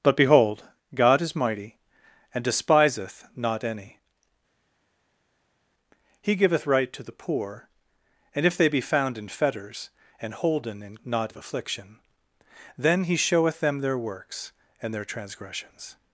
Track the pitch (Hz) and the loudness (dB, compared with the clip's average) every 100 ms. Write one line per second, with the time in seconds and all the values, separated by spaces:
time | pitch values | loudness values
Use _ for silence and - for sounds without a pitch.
0 | - 135 135 147 110 104 - _ _ 135 | 4 4 8 8 6 0 -14 _ _ 2
1 | 123 139 165 156 120 104 104 _ _ _ | 4 6 2 -2 -4 -4 -12 _ _ _
2 | _ _ _ 123 120 - - 151 151 110 | _ _ _ -4 0 -2 4 6 6 2
3 | 95 - - - 117 110 117 107 98 _ | -10 -14 -20 -6 -4 -4 -6 -8 -14 _
4 | _ _ _ _ _ _ _ _ _ _ | _ _ _ _ _ _ _ _ _ _
5 | _ _ _ _ _ _ _ _ _ _ | _ _ _ _ _ _ _ _ _ _
6 | _ _ - 196 190 165 147 135 127 - | _ _ -2 2 2 2 2 0 0 -8
7 | 117 - - 143 101 107 _ _ _ _ | -14 -12 -4 -4 -4 -10 _ _ _ _
8 | _ _ _ 147 170 - 160 139 - 151 | _ _ _ 0 0 2 2 2 0 0
9 | 135 113 104 - 147 107 101 - - _ | 0 -4 -10 -2 -2 -2 -12 -14 -16 _
10 | _ _ 110 110 170 151 113 101 101 107 | _ _ -12 -4 -2 -2 -4 -10 -14 -16
11 | 127 117 110 - - 131 - - 95 110 | -6 -4 -4 -8 -8 -8 -8 -12 -14 -20
12 | _ _ _ _ _ - - - 143 180 | _ _ _ _ _ -20 -20 0 2 2
13 | 175 170 - 170 160 156 151 143 135 131 | 0 0 2 4 2 0 -2 -2 -2 -2
14 | 113 95 - - - _ _ _ 113 107 | -6 -10 -12 -14 -14 _ _ _ -8 -6
15 | 104 117 101 - 95 - - - - - | -8 -10 -12 -14 -12 -12 -14 -20 -20 -20
16 | _ | _